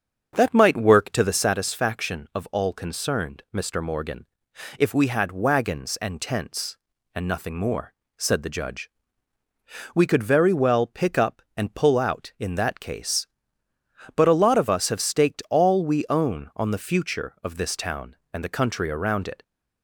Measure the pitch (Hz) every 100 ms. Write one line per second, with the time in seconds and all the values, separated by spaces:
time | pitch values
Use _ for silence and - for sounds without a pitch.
0 | _ _ _ - 247 226 208 123 110 104
1 | - - 98 92 110 98 92 - 117 113
2 | - 82 71 101 85 101 98 - 87 82
3 | - 135 76 71 _ 98 - 85 82 78
4 | 78 62 - _ _ - - - 143 139
5 | 139 120 95 92 120 143 104 76 64 -
6 | 104 87 - 117 76 - - - _ _
7 | _ 87 90 92 - 82 107 87 - _
8 | _ _ - 87 76 76 67 64 - _
9 | _ _ _ _ _ _ _ - - 170
10 | 175 147 107 143 180 170 127 120 120 -
11 | 180 - 113 _ _ - 104 - 151 123
12 | 123 - - _ 98 87 113 - - 57
13 | - - - _ _ _ _ _ _ _
14 | - - 160 160 208 247 135 92 - 104
15 | - - 147 - - 147 180 190 160 151
16 | - 151 151 80 71 - 107 104 - 180
17 | 170 - - _ 92 85 87 - 90 73
18 | 62 - _ 85 87 - 123 - 82 76
19 | 101 104 - - _ _ _ _